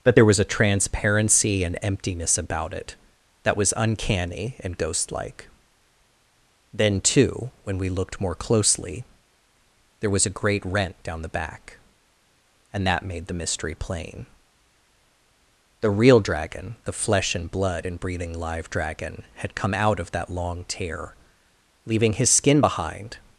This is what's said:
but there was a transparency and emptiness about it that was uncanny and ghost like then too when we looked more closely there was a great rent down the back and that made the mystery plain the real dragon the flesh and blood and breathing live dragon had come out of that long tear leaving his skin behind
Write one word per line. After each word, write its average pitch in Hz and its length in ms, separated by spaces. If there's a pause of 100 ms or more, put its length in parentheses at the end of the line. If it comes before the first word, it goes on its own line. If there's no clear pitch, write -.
but 120 140
there 120 100
was 104 140
a 98 60
transparency 104 1160
and 85 180
emptiness 92 560
about 80 360
it - 220 (480)
that 98 140
was 101 180
uncanny 107 840
and 87 160
ghost - 340
like - 380 (1200)
then 101 280
too 123 500 (120)
when 98 140
we 95 120
looked 92 320
more 90 140
closely 104 680 (960)
there 107 100
was 98 140
a 95 80
great 101 320
rent 95 380
down 82 200
the 80 60
back - 480 (960)
and 98 140
that 90 160
made 87 240
the 90 60
mystery 82 420
plain - 520 (1500)
the 110 100
real 113 300
dragon 90 640
the 101 80
flesh - 420
and 87 160
blood 92 340
and 87 160
breathing 87 400
live 82 300
dragon 80 540 (140)
had - 180
come 101 180
out 104 260
of 87 120
that 87 180
long 87 380
tear - 480 (720)
leaving 110 260
his - 160
skin 143 320
behind 98 600 (200)